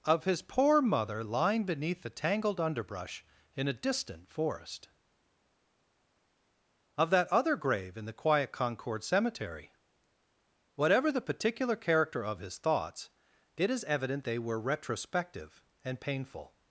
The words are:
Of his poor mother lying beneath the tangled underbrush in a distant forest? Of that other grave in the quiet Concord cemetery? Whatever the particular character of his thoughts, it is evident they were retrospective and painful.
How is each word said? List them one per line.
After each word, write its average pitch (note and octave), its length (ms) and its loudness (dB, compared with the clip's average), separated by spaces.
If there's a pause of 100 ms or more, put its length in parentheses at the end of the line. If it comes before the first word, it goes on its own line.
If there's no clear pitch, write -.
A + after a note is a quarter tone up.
Of D#3 200 4
his F#3 180 0
poor D4 400 4
mother A2+ 420 0
lying D#3+ 400 0
beneath E3+ 380 -4
the F#3+ 80 -8
tangled G3+ 500 -2
underbrush A2+ 640 -4 (300)
in C#3 140 -2
a C#3 60 -2
distant A2 540 -6
forest? - 640 -6 (2000)
Of D#3+ 120 4
that F3+ 180 4
other C4+ 280 4
grave G#2 400 -2
in A2 80 -8
the A2 80 -8
quiet D3 400 2
Concord A#2+ 500 -2
cemetery? C#3+ 680 -2 (1040)
Whatever G3+ 360 4
the C4 120 -2
particular A#3 540 -2
character D#3+ 460 2
of G#2 180 -4
his F#2 180 -10
thoughts, G#2 500 -2 (480)
it F#3 140 0
is B3 140 -2
evident C#3 400 -2
they A#2 140 -2
were A2+ 240 -2
retrospective B2+ 1000 -4 (200)
and B2+ 160 -6
painful. C3+ 580 -8 (140)